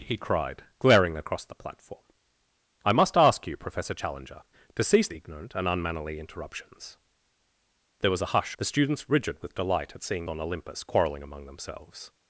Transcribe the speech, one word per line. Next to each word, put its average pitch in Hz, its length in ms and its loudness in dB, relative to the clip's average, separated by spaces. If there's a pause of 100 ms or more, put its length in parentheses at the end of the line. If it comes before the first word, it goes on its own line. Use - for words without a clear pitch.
he 113 140 -4
cried, 76 460 -2 (160)
glaring 95 380 6
across - 280 -6
the - 100 -16
platform. - 480 -14 (800)
"I 104 80 4
must 156 260 4
ask 151 280 6
you, 76 100 -6
Professor - 380 -6
Challenger, 69 480 -8 (340)
to 117 80 0
cease 214 280 6
ignorant 80 440 -12
and 92 120 0
unmannerly 82 520 -2
interruptions." - 760 -14 (1000)
There 98 120 2
was 92 100 0
a 92 120 -4
hush - 240 -2
the - 80 -4
students 143 440 0
rigid 139 320 0
with - 140 -10
delight 92 400 -2
at - 80 -14
seeing 85 240 -4
on 80 140 -6
Olympus 82 420 -6
quarrelling 73 400 2
among 71 240 -14
themselves. - 640 -16 (180)